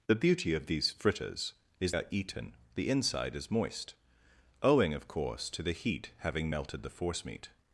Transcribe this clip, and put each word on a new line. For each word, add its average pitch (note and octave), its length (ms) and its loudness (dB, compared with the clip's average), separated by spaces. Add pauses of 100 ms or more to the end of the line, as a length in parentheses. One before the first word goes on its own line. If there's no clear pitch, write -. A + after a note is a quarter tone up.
The A2 80 6
beauty E3 380 4
of D2 140 -2
these D#2 240 0
fritters - 600 0 (260)
is F2+ 140 0
are E2+ 180 0
eaten - 420 -6 (220)
the D#2+ 140 -2
inside C#2 460 0
is C#2+ 160 -6
moist, - 440 -2 (680)
owing, A#2+ 300 6
of C#2+ 140 -6
course, C2 420 -4
to - 140 -8
the E2+ 80 0
heat - 480 -4
having D#2+ 300 -2
melted C#2+ 360 -4
the - 60 -8
forcemeat. - 600 -6 (240)